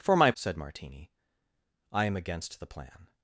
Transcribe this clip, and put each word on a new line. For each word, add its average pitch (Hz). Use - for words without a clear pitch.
"For 190
my," 156
said 87
Martini, 71
"I 104
am 98
against 85
the 73
plan. -